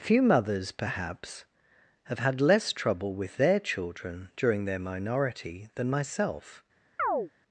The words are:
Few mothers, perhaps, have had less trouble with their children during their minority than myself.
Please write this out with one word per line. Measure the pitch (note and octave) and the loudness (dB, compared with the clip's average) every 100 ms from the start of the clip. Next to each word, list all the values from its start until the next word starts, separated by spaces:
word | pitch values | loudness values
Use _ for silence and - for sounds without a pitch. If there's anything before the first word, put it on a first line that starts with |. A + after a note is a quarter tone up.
Few | - A#3 | 4 6
mothers, | B3+ D3 G#2 G2 F#2+ | 8 6 4 -2 -4
perhaps, | - A#2 G2 F2 F2+ - - - _ _ _ _ _ | -6 -4 -4 -6 -8 -12 -16 -18 _ _ _ _ _
have | - B2 | -8 -2
had | C3 C3 | 0 2
less | C#3+ G#3 - | 4 4 2
trouble | - A#2 F2+ G2+ | -2 0 0 -2
with | F#2+ F#2+ - | -4 -6 2
their | D3 G3+ | 4 4
children | G3+ - F2 E2+ F#2 F2 F#2 | 0 -4 -6 -8 -10 -10 -12
during | - B2 G#2 | 0 2 2
their | G2 F#2+ | 0 -2
minority | F#2 F#2 G2+ B2+ C3+ - - F2+ A2 | -4 -4 -4 -2 -2 -4 -12 -12 -12
than | - B2 | -4 -2
myself. | C#3 C#3+ - G3+ D2+ - - _ _ _ - A#5 G#4+ F4 _ _ | -2 -2 -2 -4 -4 -12 -20 _ _ _ -4 -2 -2 -4 _ _